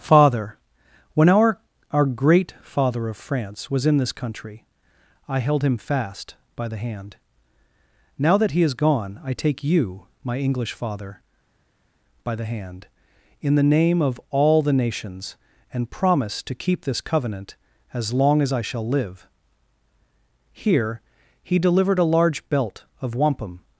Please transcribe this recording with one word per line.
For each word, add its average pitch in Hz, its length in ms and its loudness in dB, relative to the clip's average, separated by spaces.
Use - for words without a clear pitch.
"Father, 127 560 4
when 160 160 6
our 214 320 4
our 147 160 2
great 147 560 2
father 120 440 -2
of 110 80 -6
France 107 540 -8
was 135 160 -2
in 151 120 4
this 127 140 0
country, 110 540 -12
I 135 100 -2
held 139 260 0
him 131 140 2
fast 113 560 -6
by 120 120 -6
the 110 140 -8
hand. 104 360 -10
Now 156 220 2
that 208 100 2
he 165 140 0
is 151 100 0
gone, 120 500 0
I 131 100 -6
take 147 300 -4
you, 131 440 -2
my 127 160 -4
English 131 340 -2
father, 101 480 -8
by 117 120 -4
the 110 100 -6
hand, 98 440 -8
in 143 140 2
the 147 80 4
name 160 400 4
of 131 260 -2
all 151 320 4
the 143 120 0
nations, 110 640 -4
and 120 160 -4
promise 156 540 -2
to - 100 -10
keep - 320 -4
this 131 160 -4
covenant 110 540 -4
as 117 180 -4
long 143 300 2
as 131 100 0
I 123 80 -2
shall 113 260 -6
live." 113 400 -4
Here 113 480 0
he 180 140 -2
delivered 180 420 2
a 165 140 2
large 165 380 2
belt 131 340 -2
of 120 140 -6
wampum. 123 460 -2